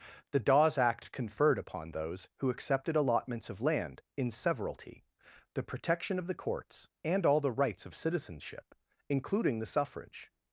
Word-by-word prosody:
The 140 Hz, -, +4 dB
Dawes 145 Hz, +5 st, +6 dB
act 120 Hz, -2 st, +2 dB
conferred 130 Hz, +5 st, +2 dB
upon 80 Hz, -3 st, -8 dB
those 80 Hz, +4 st, -5 dB
who 135 Hz, -, 0 dB
accepted 135 Hz, +4 st, 0 dB
allotments 120 Hz, -4 st, +1 dB
of -, -, -11 dB
land -, -, 0 dB, 0.2 s
in 125 Hz, -3 st, 0 dB
severalty -, -, -2 dB, 0.5 s
the -, -, -1 dB
protection 175 Hz, +3 st, -1 dB
of 180 Hz, -, -3 dB
the 185 Hz, -, -2 dB
courts 470 Hz, -, -6 dB
and 175 Hz, +3 st, +2 dB
all 150 Hz, +2 st, +6 dB
the 140 Hz, -2 st, +1 dB
rights 125 Hz, -6 st, 0 dB
of -, -, -11 dB
citizenship, 160 Hz, -, -4 dB, 0.3 s
including 140 Hz, -, +1 dB
the 110 Hz, -, -4 dB
suffrage. 145 Hz, -1 st, -3 dB
140 Hz, 155 wpm, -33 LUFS, 115-160 Hz, 0.5 s, Dawes